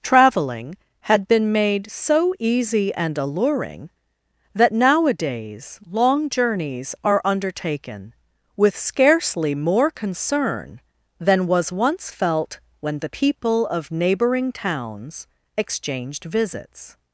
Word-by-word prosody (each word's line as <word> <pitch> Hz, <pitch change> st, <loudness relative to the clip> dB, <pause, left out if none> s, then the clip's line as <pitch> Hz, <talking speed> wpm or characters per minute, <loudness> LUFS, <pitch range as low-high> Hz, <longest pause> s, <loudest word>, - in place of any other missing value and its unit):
Traveling 160 Hz, -, +4 dB, 0.3 s
had 205 Hz, -3 st, +2 dB
been 220 Hz, -2 st, +3 dB
made 205 Hz, -1 st, +1 dB
so 320 Hz, +9 st, +1 dB
easy 225 Hz, -3 st, 0 dB
and 160 Hz, -3 st, -3 dB
alluring 180 Hz, -, -3 dB, 0.6 s
that 230 Hz, +2 st, +4 dB
nowadays 185 Hz, -, +1 dB
long 260 Hz, +8 st, +2 dB
journeys 165 Hz, -, -2 dB
are 205 Hz, -1 st, +3 dB
undertaken 165 Hz, -, -4 dB, 0.4 s
with 205 Hz, -1 st, +3 dB
scarcely 265 Hz, -, +3 dB
more 180 Hz, -, +2 dB
concern 270 Hz, -, -3 dB, 0.4 s
than 185 Hz, 0 st, +3 dB
was 180 Hz, -1 st, +1 dB
once 255 Hz, -, -1 dB
felt 160 Hz, -5 st, -2 dB, 0.2 s
when 150 Hz, -1 st, -5 dB
the 155 Hz, -, -6 dB
people 230 Hz, -, 0 dB
of 165 Hz, -3 st, -5 dB
neighboring 240 Hz, +10 st, 0 dB
towns 130 Hz, -, -7 dB, 0.3 s
exchanged 145 Hz, -6 st, -5 dB
visits. 220 Hz, +3 st, -5 dB
195 Hz, 105 wpm, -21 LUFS, 155-240 Hz, 0.6 s, Traveling